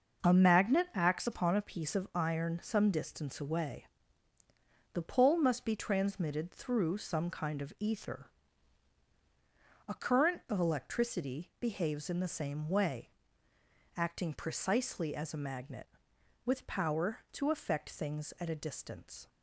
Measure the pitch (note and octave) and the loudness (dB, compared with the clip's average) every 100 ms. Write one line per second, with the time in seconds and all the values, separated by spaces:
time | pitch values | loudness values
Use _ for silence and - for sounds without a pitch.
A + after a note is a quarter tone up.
0 | _ _ F3 F3+ F#3 F3 G3 D4 F4+ G3+ | _ _ 6 8 10 8 6 2 2 2
1 | F3 F3+ - - F3 G3 - E3+ D#3 - | 2 2 -4 0 0 0 -2 -6 -2 -4
2 | G3 F3+ E3 E3 E3 E3+ - G#3+ G#3 E3 | -2 -2 -2 0 -2 -4 -2 2 4 2
3 | C3+ - D3 - D3 E3 D3+ B2+ - _ | -2 -6 -8 -6 -2 -2 -2 -6 -14 _
4 | _ _ _ _ _ _ _ _ _ F3 | _ _ _ _ _ _ _ _ _ -6
5 | - - C4 E4+ C4+ A#3 - A3 - F#3+ | -2 6 6 6 2 2 -4 -4 -2 0
6 | G3 - D#3+ D3 E3+ - - B3 D#3+ G3+ | 0 0 -2 -2 -6 -10 -2 0 0 -2
7 | - D#3+ E3+ - D3+ D3 C#3+ - G#3+ A3 | -4 -2 -2 -4 -4 -4 -6 -4 -4 -2
8 | - - - _ _ _ _ _ _ _ | -6 -10 -12 _ _ _ _ _ _ _
9 | _ _ _ _ _ _ _ - - - | _ _ _ _ _ _ _ -18 -12 -8
10 | - B3+ D#4+ E4+ - F#3+ E3+ D3 - - | 2 4 4 0 -4 0 2 0 -2 -2
11 | A#3+ - C#3 C3+ F3+ _ A#3+ - D#3+ D3+ | 0 -2 -4 -8 -10 _ -6 -2 -2 -2
12 | - F3 F3+ - C#3+ C#3+ D3+ F#3+ F#3 B2+ | -4 -4 -4 -4 -6 -4 0 0 0 -2
13 | - _ _ _ _ _ _ _ _ - | -12 _ _ _ _ _ _ _ _ -4
14 | E3+ - E3+ - E3 - - A3 - - | -4 -2 -6 -4 -6 -4 0 0 -2 -6
15 | D#3+ C#3 D3+ D3 C#3+ C3 C3+ B2 - _ | -4 -4 -6 -6 -6 -6 -8 -12 -12 _
16 | _ _ _ _ - C4+ - - E3 D#3 | _ _ _ _ -2 -2 -2 -2 0 0
17 | F3+ A3+ _ - C#4 D#4 - D#3 - - | -2 -4 _ -2 0 0 0 -2 -2 -6
18 | D3 D3+ D3+ - E3 D#3 D3+ - - F#2 | -4 -4 -6 -8 -6 -4 -6 -8 -10 -12
19 | - - - _ | -12 -18 -18 _